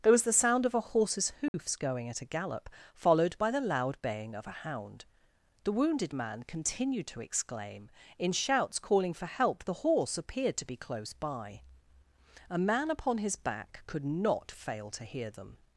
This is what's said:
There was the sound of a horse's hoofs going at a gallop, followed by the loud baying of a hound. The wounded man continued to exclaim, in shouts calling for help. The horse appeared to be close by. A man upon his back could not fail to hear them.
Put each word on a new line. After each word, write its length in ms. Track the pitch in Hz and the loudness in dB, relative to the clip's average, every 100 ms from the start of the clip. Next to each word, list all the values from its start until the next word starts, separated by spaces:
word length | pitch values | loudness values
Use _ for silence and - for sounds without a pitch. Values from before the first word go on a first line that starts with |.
There 80 | 220 | 10
was 120 | 233 | 8
the 100 | 233 | 8
sound 320 | 220 240 247 | 4 4 2
of 80 | 247 | 2
a 80 | 240 | 0
horse's 500 | - 226 214 - - - | 2 2 4 2 -2 -2
hoofs 340 | 285 165 - | -4 -4 -6
going 340 | - 139 127 120 | -4 -2 -2 -6
at 120 | 117 | -8
a 100 | 120 | -6
gallop, 380 | 156 185 117 - - - | -6 -6 -8 -10 -20 -20
followed 400 | - 175 160 175 - | 2 6 8 6 2
by 140 | 214 | 0
the 100 | 269 | 0
loud 360 | 240 139 127 143 | 0 0 0 -2
baying 320 | 123 107 110 | -6 -6 -8
of 140 | 104 - | -10 -10
a 140 | - | -10
hound. 440 | 160 131 104 101 - _ _ _ _ _ | -8 -8 -10 -16 -20 _ _ _ _ _
The 80 | - | -2
wounded 440 | 208 311 302 165 | 2 2 0 -2
man 300 | 139 113 107 | -4 -4 -6
continued 640 | - 165 151 - 262 254 - | -8 -6 -4 -2 -2 -2 -6
to 140 | - | -10
exclaim, 680 | - - - 117 104 101 104 - - - | -6 -6 -4 -8 -8 -12 -16 -20 -20 -2
in 140 | 175 | 0
shouts 480 | 175 - 269 190 - | 0 2 2 0 -4
calling 340 | - 196 185 | 2 2 4
for 120 | 160 | -4
help. 400 | 170 - 254 - | -10 0 0 2
The 160 | - 175 | -6 -2
horse 360 | 311 302 131 - | 2 4 2 -4
appeared 380 | - 254 254 - | -6 -2 -2 -2
to 80 | |
be 120 | - 123 | -8 -10
close 340 | - 117 107 | -6 -6 -6
by. 500 | - 151 131 104 110 - - _ - _ _ _ - - | -6 -6 -6 -10 -14 -20 -20 _ -20 _ _ _ -20 -4
A 80 | 175 | 0
man 320 | 190 233 311 | 2 2 0
upon 280 | 311 - 233 | -2 0 0
his 180 | 208 | 0
back 480 | - - 107 - - - | -2 -4 -4 -10 -16 -8
could 180 | 156 | -4
not 460 | 143 160 214 107 - | -2 2 2 2 -2
fail 380 | - - 110 104 | -12 -8 -8 -8
to 140 | - | -12
hear 280 | 113 135 110 | -10 -8 -8
them. 260 | 101 98 110 _ | -10 -16 -18 _